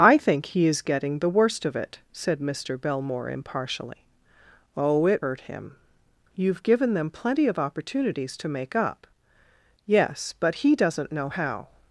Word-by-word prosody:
"I 285 - +11
think 145 - +1
he 175 -3 +2
is 155 -2 +3
getting 145 0 -1
the 175 - +2
worst 220 +3 +3
of - - -2
it," - - -6
said 165 -5 -2
Mister 140 -2 -4
Belmore 135 -2 -4
impartially. 130 -1 -7 0.7
"Oh, 150 +3 +3
it 200 -2 +3
hurt 130 -3 -4
him." - - -13 0.6
"You've 190 -1 0
given 235 0 +4
them 155 -4 -1
plenty 260 - +1
of 215 - 0
opportunities 155 - -3
to 165 - -7
make 130 +3 -6
up." 225 - -1 0.8
"Yes, 200 -8 +2
but 165 0 0
he 295 +1 +6
doesn't 155 - 0
know 140 -2 -4
how." 140 - -4
155 Hz, 160 wpm, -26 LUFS, 140-210 Hz, 0.8 s, I